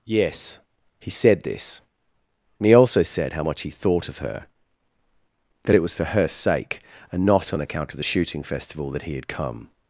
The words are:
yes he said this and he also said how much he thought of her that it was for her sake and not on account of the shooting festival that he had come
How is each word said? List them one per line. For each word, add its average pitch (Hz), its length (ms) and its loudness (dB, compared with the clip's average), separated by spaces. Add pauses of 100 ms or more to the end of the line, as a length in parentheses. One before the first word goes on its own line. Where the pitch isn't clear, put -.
yes 107 540 0 (400)
he - 120 -8
said 104 320 4
this - 380 -8 (760)
and 104 80 2
he 110 60 8
also 120 300 6
said 78 300 -2
how 78 100 -6
much 76 180 -4
he 78 80 -8
thought 87 400 0
of - 100 -12
her 55 280 -8 (1160)
that 104 120 4
it 90 80 6
was 85 120 -2
for 82 120 -2
her 90 220 0
sake - 540 -2 (300)
and 92 160 0
not 98 280 4
on 78 80 -2
account 76 320 -8
of 67 40 -14
the 76 60 -6
shooting 80 420 -2
festival 69 480 -8
that 69 120 -6
he 76 120 -8
had 65 120 -10
come 57 420 -10 (200)